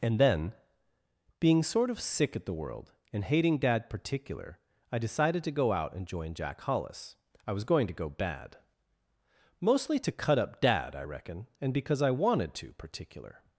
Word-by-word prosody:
"And 115 -2 +1
then, 110 - +4 0.8
being 160 -1 +6
sort 225 +10 +2
of 240 - -4
sick 150 - 0
at - - -6
the 95 - -4
world, 80 -3 -9 0.2
and 105 - -2
hating 160 +5 +4
Dad 120 -4 +1
particular, 135 +6 -7 0.3
I 120 - -1
decided 150 +10 +1
to 160 - -3
go 140 -6 +2
out 80 -6 -2
and 95 0 -9
join 85 -3 -7
Jack - - -7
Hollis. - - -4 0.3
I 105 - -2
was 100 +1 -4
going 140 -1 +3
to 90 - -8
go 80 0 -6
bad. 70 - -6 1.0
Mostly 270 +5 +3
to - - -2
cut 150 -4 +2
up - - -3
Dad, - - +3
I 70 - -8
reckon, 85 - -11
and 135 -2 -1
because 145 +1 0
I 135 -2 +5
wanted 205 - +2
to - - -10
particular. - - -14
130 Hz, 180 wpm, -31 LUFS, 95-160 Hz, 1.0 s, being